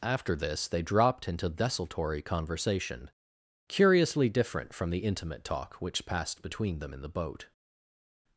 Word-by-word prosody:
After 120 -6 0
this 75 - -2
they 85 - -1
dropped 115 +7 +4
into 90 0 -2
desultory 80 - -2
conversation, 80 - -2 0.6
curiously 165 -9 +6
different 120 +2 -1
from 90 - -4
the 90 +1 -1
intimate 90 -7 -3
talk - - -5
which - - -4
passed - - -3
between 95 -8 -4
them 70 -3 -9
in 65 - -12
the 75 - -10
boat. - - -6
90 Hz, 145 wpm, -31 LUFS, 80-120 Hz, 0.6 s, curiously